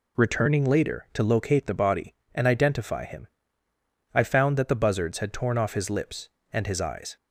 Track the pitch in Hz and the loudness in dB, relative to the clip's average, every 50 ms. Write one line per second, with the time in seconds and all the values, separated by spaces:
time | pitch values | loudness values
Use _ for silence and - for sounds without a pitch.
0 | _ _ _ - 117 110 - - 147 147 147 147 139 127 139 160 151 - 60 58 | _ _ _ 2 2 2 2 0 2 2 2 2 2 4 2 2 2 0 -4 -8
1 | - _ _ - 110 107 117 113 - - 147 139 - - 98 - 101 98 98 - | -12 _ _ 0 2 2 2 2 2 2 0 0 2 -2 -2 0 2 2 2 0
2 | - - _ _ _ _ _ - 123 127 123 117 143 143 139 - 110 - - 60 | -4 -10 _ _ _ _ _ 0 2 2 4 4 2 2 2 -2 -4 -4 -6 -8
3 | 60 - - - 113 _ _ _ _ _ _ _ _ _ _ _ _ _ _ _ | -8 -10 -12 -16 -16 _ _ _ _ _ _ _ _ _ _ _ _ _ _ _
4 | _ _ - 123 117 - - 135 135 143 143 135 131 - 131 110 113 107 95 98 | _ _ 0 0 0 2 2 2 2 2 2 0 0 0 0 2 2 2 2 0
5 | 87 82 - - 107 101 - - 131 123 120 120 113 101 - 107 92 - 104 95 | -2 -4 -4 -6 -8 -6 -6 -4 -4 -2 0 0 -2 -2 -2 -4 -4 -2 -4 -4
6 | - _ - - - _ _ _ _ _ - 113 98 98 95 87 87 76 55 50 | -4 _ -12 -14 -14 _ _ _ _ _ -6 -4 -2 -2 -2 -2 -2 -4 -6 -10
7 | - - - _ _ _ | -12 -16 -16 _ _ _